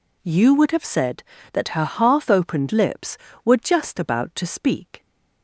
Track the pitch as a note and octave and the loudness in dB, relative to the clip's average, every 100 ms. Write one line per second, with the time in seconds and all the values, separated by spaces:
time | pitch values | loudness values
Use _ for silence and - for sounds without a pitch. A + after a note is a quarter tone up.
0 | _ _ F3+ E3 A#3+ C#4+ D4+ D#4+ - E3 | _ _ -4 2 4 4 2 0 -2 -2
1 | B2+ - _ - - - - D#3+ D#3 - | -2 -6 _ -20 -8 -6 -4 -4 -4 0
2 | A#3 D4 - G3 F3 D3+ C3+ A3 F3+ - | 2 2 2 2 2 -4 -2 0 0 -2
3 | - - - - - B3 - E4+ - - | -14 -16 -20 -6 0 2 2 -2 -2 -8
4 | B2+ A#2 C#3+ - E3+ - C#4+ C#3 - - | -4 -4 -4 -8 -10 -4 -4 -4 -8 -20
5 | _ _ _ _ | _ _ _ _